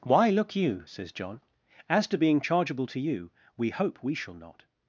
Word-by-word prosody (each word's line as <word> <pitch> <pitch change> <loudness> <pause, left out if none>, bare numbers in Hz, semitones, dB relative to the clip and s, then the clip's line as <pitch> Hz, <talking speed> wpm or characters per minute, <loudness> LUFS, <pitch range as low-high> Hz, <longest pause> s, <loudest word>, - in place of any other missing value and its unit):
'Why, 225 0 +6
look 210 0 +1
you,' 170 - 0
says - - -12
John, - - -10 0.5
'as 210 +4 +4
to 195 - 0
being 155 -2 +5
chargeable 165 -4 0
to 130 +2 -7
you, 90 - -4 0.3
we 115 -1 0
hope 190 - -3
we 135 +4 -2
shall 90 - -7
not. 85 -1 -20
150 Hz, 195 wpm, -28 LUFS, -, 0.5 s, Why